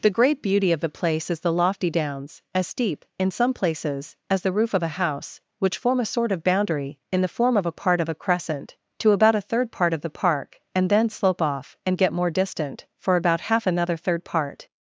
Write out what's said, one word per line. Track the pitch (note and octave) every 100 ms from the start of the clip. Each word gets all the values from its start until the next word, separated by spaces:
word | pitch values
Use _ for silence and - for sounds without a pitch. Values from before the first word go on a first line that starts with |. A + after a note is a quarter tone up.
The | G#3+
great | F#3+ C4 D4+
beauty | G3 G3 F#3+
of | D#3+
the | D#3 -
place | E3+ D#3+ -
is | E3
the | F3
lofty | E3+ F3 G3 F3
downs, | D#3+ D3+ C#3 C#3 - _
as | F#3+
steep, | F3+ - A#3 D3 _ -
in | F#3+
some | - B3
places, | B3+ F3+ D#3+ D3+ C#3 C#3 _ _
as | F#3+
the | F#3+
roof | F#3+ A3+
of | F#3
a | E3 D#3
house, | E3+ C#3+ - - _ _
which | F#3 -
form | A#3+ B3+
a | A3+
sort | - A#3
of | F3+
boundary, | F#3 F#3+ G#3 D3+ C#3 D3 _
in | F#3
the | F3+
form | - B3 A#3
of | E3+
a |
part | - F#3+ F3
of | D#3+
a |
crescent, | D#3 - F3+ - C#3+ - - _ _
to | A3
about | G3 G#3+ A3
a |
third | - A#3 A#3+
part | - E3+
of | D#3+
the | D#3+
park, | - F#3+ D3 - _ _
and | F#3 F#3
then | G#3 A3+
slope | - F#3+ F3+
off | D#3 C#3 - _ -
and | F#3
get | F#3
more | F3 F3
distant, | D#3+ F#3+ - D3 - - _
for | - F3+
about | E3+ E3
half | - A3+ G3
another | F3 F3 E3
third | - F3
part. | - E3 C#3+ D#3+ - _